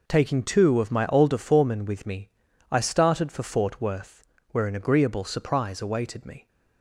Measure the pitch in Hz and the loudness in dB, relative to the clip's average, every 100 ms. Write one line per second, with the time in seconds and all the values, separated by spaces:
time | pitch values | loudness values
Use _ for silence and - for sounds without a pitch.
0 | _ 156 139 139 - - 175 120 107 117 | _ 2 2 -2 0 4 4 4 0 -2
1 | 113 135 147 131 - 151 135 107 104 101 | 2 4 4 2 2 4 4 -2 -6 -6
2 | - 95 101 _ _ _ _ 117 - - | -8 -10 -12 _ _ _ _ -4 0 2
3 | 165 160 156 - - - 101 - 110 95 | 2 2 -4 -6 -4 -2 -2 -2 -6 -6
4 | - _ _ _ _ 120 104 101 95 147 | -12 _ _ _ _ -4 -2 -4 2 2
5 | 135 104 95 120 - 139 107 95 104 110 | 2 -2 -6 -8 -4 -4 -4 -8 -6 -6
6 | 120 120 - - _ _ _ _ | -6 -12 -16 -20 _ _ _ _